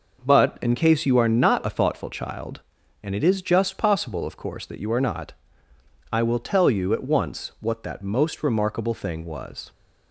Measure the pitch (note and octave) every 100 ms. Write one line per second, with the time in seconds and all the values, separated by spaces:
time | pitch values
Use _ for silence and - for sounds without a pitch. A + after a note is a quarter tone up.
0 | _ _ B2 C#3 C3+ - A#2+ A#2 D#3+ D#3
1 | C#3 B2 A#2 A#2 E3+ B3 - - F#2+ -
2 | - - - - - - _ _ _ _
3 | G2+ G2+ D#3 G3 - F#3 F#3+ - G#3+ G3
4 | - F2+ D#2 - G2 - - - G#2+ A#2+
5 | C3 E2 E2 - _ _ _ - _ _
6 | - A#2 A#2 A#2+ - F#3+ F3 G#2 F#2 A#2
7 | C#3 D3 E2 - - _ A2 A2+ F2 C#2
8 | G2 A2 D#3+ - D3 A2 G#2 - A2+ A2
9 | F#2+ D#2+ E2 D2 G1+ G1+ - _ _ _
10 | _